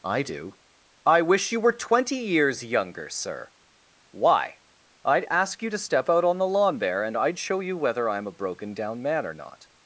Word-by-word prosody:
"I - - -1
do." - - -10 0.5
"I 170 - +7
wish 190 +5 +3
you 230 - 0
were 235 0 +2
twenty 250 +3 +3
years 155 - +1
younger, 95 -7 -3
Sir!" - - -7 0.6
"Why?" - - +2 0.4
"I'd - - +3
ask 190 +5 0
you 225 - -3
to 210 - -4
step 200 -9 -1
out 170 0 +5
on 175 +1 +2
the 190 - +2
lawn 195 0 +2
there 90 +3 -1
and 110 +1 -5
I'd 175 - 0
show 190 +1 -2
you 185 -1 -5
whether 120 -6 -1
I'm 100 0 -4
a 100 - -8
broken 100 +3 -8
down 110 +3 -7
man 155 -2 -1
or 80 - -9
not." 75 -2 -18
170 Hz, 200 wpm, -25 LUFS, -, 0.6 s, I